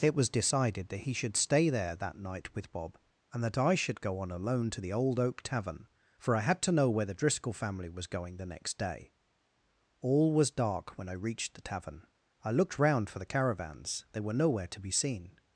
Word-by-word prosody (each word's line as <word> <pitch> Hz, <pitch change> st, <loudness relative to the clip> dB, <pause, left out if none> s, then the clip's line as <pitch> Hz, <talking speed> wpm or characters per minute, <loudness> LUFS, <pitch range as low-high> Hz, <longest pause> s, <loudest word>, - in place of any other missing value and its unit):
It 150 Hz, 0 st, +5 dB
was 135 Hz, -7 st, +4 dB
decided 115 Hz, -6 st, +2 dB
that 100 Hz, 0 st, -7 dB
he 130 Hz, -, -1 dB
should 115 Hz, -3 st, -1 dB
stay 155 Hz, +3 st, +6 dB
there 100 Hz, -, -1 dB
that 95 Hz, +2 st, -6 dB
night 95 Hz, -3 st, -9 dB
with -, -, -8 dB
Bob -, -, -9 dB, 0.4 s
and 120 Hz, -, -3 dB
that 115 Hz, -2 st, -2 dB
I 160 Hz, +8 st, +5 dB
should 180 Hz, -, 0 dB
go 95 Hz, -2 st, -3 dB
on 95 Hz, -2 st, -6 dB
alone 115 Hz, +6 st, -1 dB
to -, -, -6 dB
the 90 Hz, -1 st, -6 dB
Old 125 Hz, +3 st, +1 dB
Oak 125 Hz, 0 st, 0 dB
Tavern, 115 Hz, -9 st, -5 dB, 0.3 s
for 120 Hz, -, +2 dB
I 110 Hz, -, +2 dB
had 180 Hz, +10 st, +2 dB
to 185 Hz, -, +4 dB
know 145 Hz, -6 st, +6 dB
where 110 Hz, -2 st, +2 dB
the 100 Hz, -, -6 dB
Driscoll 130 Hz, -2 st, +1 dB
family 95 Hz, -3 st, -5 dB
was 90 Hz, +1 st, -9 dB
going 90 Hz, 0 st, -7 dB
the 95 Hz, -, -9 dB
next 90 Hz, -3 st, -5 dB
day. -, -, -6 dB, 0.9 s
All 150 Hz, +5 st, +5 dB
was 150 Hz, -4 st, +5 dB
dark 110 Hz, -9 st, -2 dB
when 95 Hz, -, -9 dB
I 90 Hz, -, -7 dB
reached 110 Hz, +5 st, -4 dB
the -, -, -18 dB
tavern. -, -, -9 dB, 0.4 s
I 110 Hz, -, -2 dB
looked 175 Hz, +5 st, +2 dB
round 140 Hz, -9 st, +5 dB
for -, -, -10 dB
the 95 Hz, -, -8 dB
caravans. 95 Hz, -, -2 dB
They 110 Hz, -, -6 dB
were 105 Hz, 0 st, -4 dB
nowhere 130 Hz, -, +2 dB
to 100 Hz, -, -10 dB
be 95 Hz, 0 st, -9 dB
seen. 100 Hz, -, 0 dB
110 Hz, 225 wpm, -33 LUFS, 95-135 Hz, 0.9 s, stay